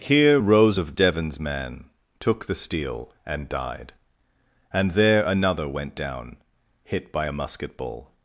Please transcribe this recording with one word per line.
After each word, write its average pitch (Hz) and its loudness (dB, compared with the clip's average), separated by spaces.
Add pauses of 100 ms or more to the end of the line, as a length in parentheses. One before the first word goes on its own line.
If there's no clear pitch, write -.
Here 147 6
Rose 107 6
of 73 -4
Devon's 80 0
man 67 -8 (380)
took 110 -2
the - -4
steel 64 -6 (180)
and 73 -8
died, 64 -8 (840)
and 95 0
there 107 4
another 92 0
went 69 -8
down, 64 -8 (480)
hit - -6
by 76 -4
a 73 -4
musket 71 -8
ball. 60 -10 (160)